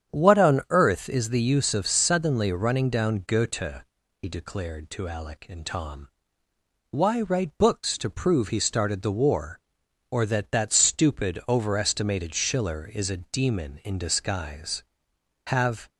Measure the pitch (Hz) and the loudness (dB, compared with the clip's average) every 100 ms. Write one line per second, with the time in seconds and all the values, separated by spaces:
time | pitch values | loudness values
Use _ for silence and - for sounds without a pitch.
0 | _ 147 180 208 175 135 - 175 139 90 | _ 4 6 8 8 6 2 4 4 2
1 | - 131 110 123 117 139 - 107 92 - | -2 -4 0 0 2 2 2 -2 0 0
2 | - 175 160 123 104 90 113 127 131 117 | 2 2 2 2 0 0 0 2 0 0
3 | 110 107 90 110 117 - 85 71 - _ | 0 -2 0 0 0 -2 -6 -8 -18 _
4 | _ _ 90 85 - 101 85 78 78 - | _ _ -8 -8 -8 -8 -6 -8 -10 -8
5 | 90 80 80 80 - 90 78 90 76 71 | -8 -8 -10 -14 -14 -12 -8 -6 -8 -12
6 | 69 _ _ _ _ _ _ _ _ 127 | -18 _ _ _ _ _ _ _ _ 0
7 | 190 233 196 180 185 _ 220 - - - | 0 0 0 -2 -2 _ 2 4 -6 -6
8 | 107 - 175 156 101 107 - 117 104 101 | -6 -2 2 2 2 -2 0 0 0 -2
9 | 107 101 143 92 76 - _ _ _ _ | -2 2 2 2 -4 -16 _ _ _ _
10 | _ 123 107 107 - 117 107 - - - | _ -2 0 -2 0 -2 0 2 2 4
11 | 156 - 98 85 - 123 107 101 104 - | 2 2 -4 -4 -2 0 0 0 0 -2
12 | 104 98 85 - - 131 98 78 87 107 | -2 -2 -4 -4 -2 -2 -2 -4 -8 -6
13 | 98 92 - 131 131 101 73 71 104 95 | -4 -6 -6 -2 0 0 -6 -10 -8 -6
14 | 85 - - 95 76 73 82 - _ _ | -2 -4 -2 -6 -6 -12 -10 -10 _ _
15 | _ _ _ _ - 131 123 113 - | _ _ _ _ -4 0 0 -2 -12